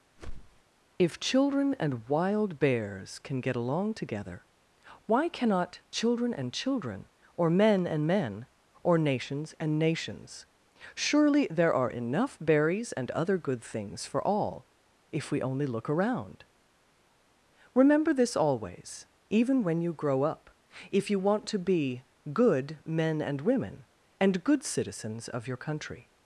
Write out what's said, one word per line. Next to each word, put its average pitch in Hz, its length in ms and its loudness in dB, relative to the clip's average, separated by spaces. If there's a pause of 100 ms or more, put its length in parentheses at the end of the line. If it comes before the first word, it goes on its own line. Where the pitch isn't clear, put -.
(1000)
If 170 200 2
children 277 600 2
and 123 280 -2
wild 185 520 0
bears 107 580 -2
can 131 240 -6
get 127 140 -2
along 151 400 -2
together, 101 500 -8 (640)
why 262 200 2
cannot 202 520 -2 (100)
children 240 440 -2
and 123 200 -6
children, 139 520 -6 (300)
or 170 140 2
men 190 380 4
and 156 180 0
men, 131 400 0 (380)
or 170 160 4
nations 147 600 -2
and 156 200 0
nations? - 680 -2 (480)
Surely 294 560 4
there 165 240 4
are 127 160 2
enough 127 500 -2
berries 160 520 2
and 127 200 -4
other 180 260 0
good 131 260 -4
things 107 420 -8
for - 160 -4
all, 151 460 -2 (440)
if - 200 -4
we 147 100 -2
only 131 240 -2
look 117 240 -4
around! 165 540 -2 (1300)
Remember 302 400 6
this 247 220 2
always, 117 720 -2 (240)
even 240 320 4
when 170 180 0
you 170 120 -2
grow 135 280 0
up, - 300 -4 (400)
if 196 180 2
you 202 80 2
want 202 300 0
to 208 120 -4
be 151 440 0 (280)
good 151 540 2
men 160 340 0
and 139 220 -4
women, 175 440 -2 (340)
and 190 240 2
good 277 180 2
citizens 110 680 -6
of 117 180 -8
your 127 100 -6
country. - 540 -8 (140)